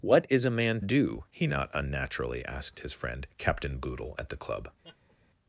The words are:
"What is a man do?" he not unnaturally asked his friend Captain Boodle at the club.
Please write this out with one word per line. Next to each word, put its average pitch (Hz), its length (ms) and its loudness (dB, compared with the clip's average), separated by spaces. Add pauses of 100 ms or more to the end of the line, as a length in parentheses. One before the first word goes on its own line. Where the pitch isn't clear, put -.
"What 139 280 6
is 127 160 6
a 127 60 4
man 117 320 2
do?" 95 480 2
he - 160 0
not 71 260 0
unnaturally 65 720 -2
asked - 340 -6
his - 140 -8
friend 64 340 -8 (100)
Captain - 400 0
Boodle 64 400 -8
at - 120 -8
the 60 80 -8
club. - 340 -8 (760)